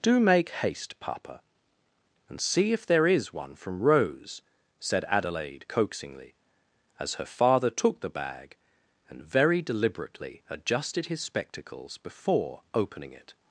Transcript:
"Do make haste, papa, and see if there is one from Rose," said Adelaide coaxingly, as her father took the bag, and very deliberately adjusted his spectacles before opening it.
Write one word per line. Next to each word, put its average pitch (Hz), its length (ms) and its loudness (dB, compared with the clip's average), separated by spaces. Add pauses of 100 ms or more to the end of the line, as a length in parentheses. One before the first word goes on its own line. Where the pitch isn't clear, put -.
"Do 247 180 6
make 185 300 6
haste, - 500 -6
papa, - 420 -12 (840)
and - 140 -12
see 208 320 0
if 220 120 -6
there 165 200 4
is 175 280 2
one 71 220 -10
from 92 260 -8
Rose," 107 600 2 (380)
said - 280 0
Adelaide 82 600 -2
coaxingly, 67 680 -4 (680)
as 71 160 -6
her 76 100 -8
father 123 440 4
took - 300 0
the 90 100 -6
bag, 69 480 -10 (520)
and 64 120 -14
very 147 400 2
deliberately 107 880 -4
adjusted 123 560 -4
his 165 160 -8
spectacles - 760 -10
before 87 640 -2 (120)
opening 78 380 -2
it. - 240 -20 (160)